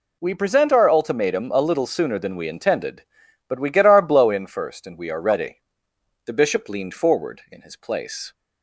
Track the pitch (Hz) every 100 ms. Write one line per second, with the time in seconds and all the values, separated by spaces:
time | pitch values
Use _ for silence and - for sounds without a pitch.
0 | _ _ 175 190 196 254 294 254 190 156
1 | 156 127 98 90 127 135 156 151 123 -
2 | 156 101 98 92 80 85 196 147 73 -
3 | _ _ _ _ _ 127 143 175 202 202
4 | 165 143 117 101 95 - 76 - 92 85
5 | 85 80 95 101 78 _ _ _ _ _
6 | _ _ - 113 147 220 - 101 92 -
7 | 165 123 69 67 _ - - - - 101
8 | - - - _ _ _